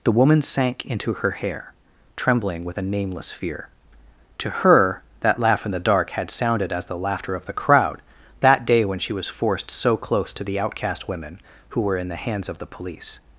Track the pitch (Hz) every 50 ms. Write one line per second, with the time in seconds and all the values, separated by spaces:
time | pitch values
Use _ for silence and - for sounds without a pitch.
0 | _ 123 104 113 131 147 156 156 143 - - - 131 127 120 - - - 123 101
1 | - 117 107 - - 98 95 - - 98 - - - - _ _ _ _ _ _
2 | _ _ _ - - 139 123 120 104 95 87 85 85 87 90 104 95 95 101 101
3 | 98 95 92 82 - - - - - 85 76 - - - _ _ _ _ - -
4 | - - - _ _ _ _ - - 110 - - - 185 175 123 95 92 95 -
5 | _ _ - - - 110 - - 117 110 107 - - 107 95 90 90 113 104 95
6 | 85 - - 104 92 82 - - 123 117 117 107 98 90 92 87 - - 90 87
7 | 92 98 98 90 - - 95 90 - - - - - - 143 135 120 80 - -
8 | _ _ - - - - - - - 131 135 127 123 120 120 117 107 98 95 92
9 | - - 107 95 90 - - - 117 110 98 87 - - - - - 123 113 107
10 | - - 120 104 90 - - - 101 101 98 98 98 107 - - - 98 87 -
11 | - - 92 85 80 76 85 - - - - - _ _ - 131 107 101 95 90
12 | 90 90 85 87 - 123 107 101 92 - 85 - 87 - - - 92 92 80 -
13 | - - - - _ - -